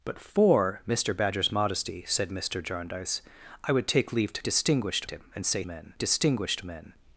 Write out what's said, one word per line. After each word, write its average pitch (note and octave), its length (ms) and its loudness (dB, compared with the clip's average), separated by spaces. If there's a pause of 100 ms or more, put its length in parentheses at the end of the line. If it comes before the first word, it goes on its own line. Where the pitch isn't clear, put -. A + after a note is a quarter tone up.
"But - 140 -6
for A#2 680 4
Mister A2+ 260 0
Badger's G2 380 0
modesty," G2 560 -2
said F2+ 240 0
Mister F#2+ 280 -4
Jarndyce, F2+ 640 -6 (420)
"I - 80 -2
would C3 160 2
take - 240 2
leave A2 220 0
to - 80 -6
distinguished - 720 0
him D#2 120 -10 (120)
and F#2+ 120 -6
say F#2+ 200 0
men E2+ 300 -12
distinguished A2 720 0
men." E2 260 -12 (240)